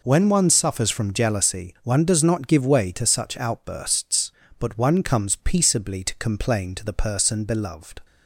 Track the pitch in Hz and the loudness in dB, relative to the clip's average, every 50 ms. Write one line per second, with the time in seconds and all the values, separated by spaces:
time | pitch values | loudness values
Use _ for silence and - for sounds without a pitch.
0 | _ 123 131 165 196 208 202 202 185 170 - - - 156 - - 120 98 - - | _ 4 4 4 4 4 4 4 4 4 4 4 2 0 -2 0 -2 -2 0 -2
1 | 107 98 95 - 117 110 107 98 - - - 92 90 90 - _ _ 120 123 143 | -4 -4 0 0 0 0 0 0 -2 -2 -2 -4 -12 -14 -18 _ _ 0 2 2
2 | 165 170 - - 151 170 180 - 131 - 160 147 127 131 143 127 98 92 87 - | 4 4 4 4 4 2 2 0 2 2 2 2 4 4 2 2 2 -2 -4 -4
3 | 120 - - - 113 - - - 127 117 113 - _ 90 85 71 - - - - | 0 0 0 -2 -2 -8 -8 -6 -4 -6 -6 -6 _ -12 -10 -8 -4 -4 -4 -4
4 | - _ - - - - _ _ _ _ - _ - 117 110 107 120 135 165 190 | -2 _ -4 -4 -4 -4 _ _ _ _ -8 _ -6 -6 -2 0 2 2 2 2
5 | 180 - 135 113 101 98 - - _ - - 175 156 - - - 98 101 95 92 | 2 2 0 0 0 -2 -4 0 _ 2 2 4 2 2 0 0 -4 -4 -8 -6
6 | 95 - - - - 113 107 98 - - 117 101 92 90 92 - - 104 98 - | -8 -8 -8 -6 -4 -4 -4 -2 0 0 0 -2 -2 -6 -8 -8 -8 -6 -2 0
7 | - 110 104 95 - - 110 107 107 101 117 110 104 90 82 78 - - - - | -2 0 0 -2 -2 -2 0 -2 -2 -2 -2 -4 -4 -6 -10 -14 -18 -18 -18 -20
8 | - _ _ _ _ | -20 _ _ _ _